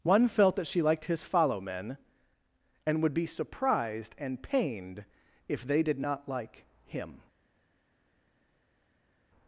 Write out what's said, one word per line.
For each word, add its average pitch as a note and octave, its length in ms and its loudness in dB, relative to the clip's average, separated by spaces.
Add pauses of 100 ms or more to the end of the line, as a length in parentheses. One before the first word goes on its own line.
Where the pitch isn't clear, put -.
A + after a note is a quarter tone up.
One G#3+ 240 6
felt G3+ 280 4
that E3+ 120 -2
she F3 140 0
liked D#3+ 240 2
his E3 180 -2
follow C#3+ 380 2
men F#2+ 360 -6 (880)
and D#3 180 2
would D#3 100 2
be E3 120 0
surprised C3 920 -2
and C3 240 -6
pained G2+ 640 -4 (420)
if - 160 -4
they C#3+ 200 2
did D3 160 0
not C#3 280 -4
like B2+ 380 -6 (200)
him. E2 360 -10 (2250)